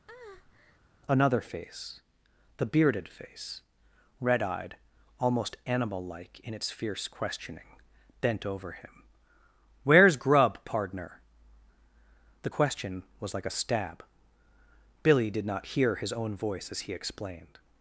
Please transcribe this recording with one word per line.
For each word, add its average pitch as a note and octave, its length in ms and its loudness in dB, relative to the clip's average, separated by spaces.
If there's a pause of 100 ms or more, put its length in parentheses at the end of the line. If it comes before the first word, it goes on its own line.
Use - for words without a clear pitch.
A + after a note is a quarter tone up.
(1080)
Another C3 320 4
face - 600 -14 (560)
the B2 100 -2
bearded A#2+ 420 2
face - 540 -16 (580)
red B2 220 2
eyed, F#2 340 -6 (440)
almost B2 360 0 (100)
animal A2+ 380 -2
like F2 360 -12
in A2+ 140 -10
its - 160 -8
fierce - 380 -6
questioning, - 680 -8 (440)
bent A2+ 260 0
over F#2+ 260 -6
him. - 320 -20 (760)
"Where's E3 340 8
grub, C3 480 4
pardner?" F#2+ 560 -6 (1200)
The - 80 -4
question F#2+ 560 -2 (160)
was G#2 140 -6
like F#2+ 120 -4
a F#2 40 -2
stab. F#2+ 540 -4 (960)
Billy C3 280 6
did G2+ 160 -2
not G2 220 -4
hear A#2+ 280 2
his G#2+ 160 -6
own A2+ 240 -4
voice G2 340 -4
as - 120 -8
he G2 120 -8
explained. E2+ 640 -12 (220)